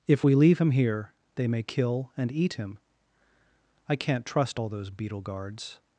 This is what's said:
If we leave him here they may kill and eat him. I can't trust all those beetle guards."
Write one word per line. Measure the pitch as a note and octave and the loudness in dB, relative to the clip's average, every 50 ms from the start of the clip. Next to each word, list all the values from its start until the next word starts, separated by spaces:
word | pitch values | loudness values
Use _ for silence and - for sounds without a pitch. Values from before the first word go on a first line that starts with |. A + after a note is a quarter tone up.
| _ | _
If | - D3 B2+ - | 2 2 4 6
we | C#3+ C#3 | 4 6
leave | C3+ D3+ E3 F3 | 8 8 6 6
him | D#3 E3 D#3+ | 6 4 2
here | B2+ C3+ B2+ A#2 G#2+ G#2+ G#2+ - _ _ _ _ _ | 4 4 2 2 0 -4 -6 -10 _ _ _ _ _
they | - B2+ | -4 -2
may | A#2 A#2 A2+ | -2 -2 -2
kill | A2 - - C#3+ B2+ A#2+ B2 B2+ C3+ - _ - | -4 -4 -2 -2 -2 0 -2 -4 -6 -8 _ -6
and | B2+ A#2+ | -4 -4
eat | C3+ D#3 F3 F3+ - | -2 -2 -2 -2 -2
him. | - G#2+ G2 G#2 - _ _ _ _ _ _ _ _ _ _ _ _ _ _ _ _ _ _ _ _ _ - | -6 -10 -10 -12 -16 _ _ _ _ _ _ _ _ _ _ _ _ _ _ _ _ _ _ _ _ _ -4
I | D3+ | -2
can't | C3+ - - C3+ B2 A#2+ | -2 0 0 -2 -2 -2
trust | - - D3+ C3+ B2 - - | -2 0 0 0 0 -2 -4
all | A2+ G#2+ | -4 -4
those | G#2 G#2 G2+ G2 | -6 -8 -8 -10
beetle | G2 F#2+ G#2+ G#2 G#2 G2+ | -8 -8 -8 -8 -8 -8
guards." | F#2+ G2+ G2 F#2+ G2 G2+ G#2+ G#2+ - - - _ _ _ _ | -8 -8 -10 -8 -10 -12 -12 -14 -16 -16 -18 _ _ _ _